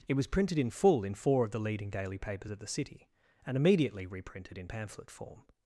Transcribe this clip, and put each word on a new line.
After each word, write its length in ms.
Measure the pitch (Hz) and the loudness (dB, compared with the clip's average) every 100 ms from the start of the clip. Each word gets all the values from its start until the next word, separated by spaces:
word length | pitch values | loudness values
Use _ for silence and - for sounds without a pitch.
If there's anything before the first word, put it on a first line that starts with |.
| - | 0
It 80 | |
was 120 | 139 135 | 0 2
printed 300 | 185 196 156 | 0 2 2
in 140 | 123 | 0
full 320 | - 196 143 | 6 6 6
in 100 | 98 | 0
four 300 | 104 143 135 | 0 2 4
of 80 | 113 | 2
the 80 | 110 | 0
leading 300 | 107 107 101 | -2 -2 -4
daily 280 | 98 95 95 | -6 -6 -6
papers 340 | 110 98 107 | -6 -8 -8
of 100 | 101 | -10
the 80 | 107 | -6
city, 400 | - 139 - _ _ _ _ - | -6 -6 -10 _ _ _ _ -4
and 120 | 131 | 4
immediately 480 | 160 196 123 101 92 | 6 6 4 -2 -8
reprinted 520 | 95 - 98 90 92 | -10 -10 -14 -12 -12
in 120 | 90 | -8
pamphlet 420 | - 107 - - | -8 -8 -12 -18
form. 380 | - - - - _ | -16 -14 -16 -20 _